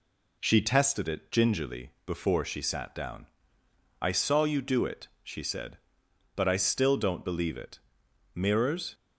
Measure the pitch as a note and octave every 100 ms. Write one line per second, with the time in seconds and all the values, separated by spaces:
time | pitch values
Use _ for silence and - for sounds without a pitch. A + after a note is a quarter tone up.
0 | _ _ _ _ - A2 - C3 C#3 -
1 | D#2+ D#2 _ - A#2 F#2 C2+ B1 A#1+ _
2 | - E2+ G2+ F2 C#2+ D2+ - D#2 G#1+ -
3 | C2+ G#1+ A1 _ _ _ _ _ _ _
4 | F#2 F#2 - D3 D#3 C#3+ C3+ B2+ D#2+ -
5 | - _ - - C#2+ - A#1+ - _ _
6 | _ _ _ - F#2 F#2+ - - C3+ C3+
7 | G2+ E2+ F#2 E2+ E2+ B1 - - _ _
8 | _ _ _ - G2 G#2 B2+ F3 - -
9 | _